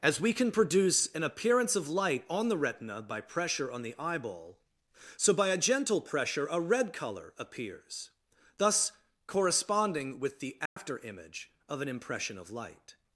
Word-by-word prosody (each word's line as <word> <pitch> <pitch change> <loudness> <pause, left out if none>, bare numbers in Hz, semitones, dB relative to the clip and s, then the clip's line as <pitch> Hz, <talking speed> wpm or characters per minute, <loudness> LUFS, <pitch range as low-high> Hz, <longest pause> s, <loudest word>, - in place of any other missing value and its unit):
As 155 +1 +4
we 230 +3 +3
can 240 0 +1
produce 195 -4 +4
an 160 - -4
appearance 235 +9 +2
of 185 -7 -1
light 170 -5 0
on 210 +8 -1
the 215 - +1
retina 110 -7 -4
by 110 0 -7
pressure 170 -4 -2
on 125 0 -8
the 115 +1 -8
eyeball, 160 - -6 0.6
so 205 - +6
by 200 0 +3
a 185 - +3
gentle 250 +4 +3
pressure 145 -1 -2
a 170 - 0
red 240 +10 +1
colour - - -9
appears, - - -10 0.5
thus 210 +1 +4 0.3
corresponding 185 -6 +1
with 140 0 -5
the 135 -1 -8
after - - -7
image - - -13 0.2
of 145 -1 -6
an 140 - -3
impression 125 -3 -6
of - - -16
light. - - -13
175 Hz, 165 wpm, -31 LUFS, 140-210 Hz, 0.6 s, so